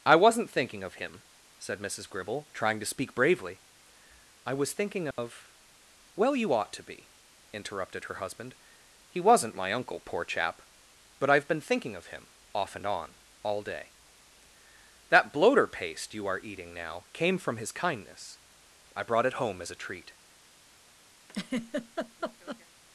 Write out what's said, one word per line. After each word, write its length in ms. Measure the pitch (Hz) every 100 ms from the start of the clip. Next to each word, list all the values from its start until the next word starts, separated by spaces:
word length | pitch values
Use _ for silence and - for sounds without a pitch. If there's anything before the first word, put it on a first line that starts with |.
"I 100 | -
wasn't 340 | 160 214 233 185
thinking 340 | 160 123 101
of 120 | 95
him," 280 | - 87 82 - - - -
said 200 | - 98
Missus 280 | 101 - 101
Gribble, 420 | 98 92 135 151
trying 260 | - 110 107
to 60 | 104
speak 260 | - 123
bravely. 480 | - 135 185 92 95 - - - - - - - -
"I 80 | 123
was 200 | 139 139
thinking 340 | - 208 202 151
of," 440 | 127 120 - - - - - - - -
"Well, 200 | - 240
you 160 | 285 214
ought 220 | 117 98
to 100 | -
be," 280 | 85 85 - - - - -
interrupted 520 | 107 98 98 90 92
her 100 | -
husband. 400 | 92 95 - 120 - - - - - -
"He 100 | 180
wasn't 340 | 185 233 113
my 180 | 98 92
uncle, 280 | 117 - 85
poor 260 | - 90
chap, 380 | 85 - 82 - - - - - - -
but 100 | 135
I've 180 | 143 139
been 140 | 156
thinking 340 | - 247 135
of 120 | 95 -
him, 240 | 80 - - -
off 200 | 104 95
and 120 | 95 98
on, 300 | 92 71 - - -
all 180 | 107 104
day. 320 | 101 80 - - - - - - - - - - - - -
That 240 | 170 -
bloater 340 | 147 196 262 110
paste 480 | - 87 78 -
you 100 | 107
are 140 | 101 95
eating 340 | 110 95 87
now 320 | 87 82 85 -
came 240 | - 170 185
from 200 | - 113
his 140 | 110
kindness. 680 | - 175 123 - - - - - - - - -
I 80 | 101
brought 220 | 104 117 127
it 60 |
home 280 | - 123 92
as 80 | 85
a 60 |
treat." 380 | 90 - 117 - - - - - - - - - - - - - 214 - 247 233 285 - - 247 - - - - 240 - - -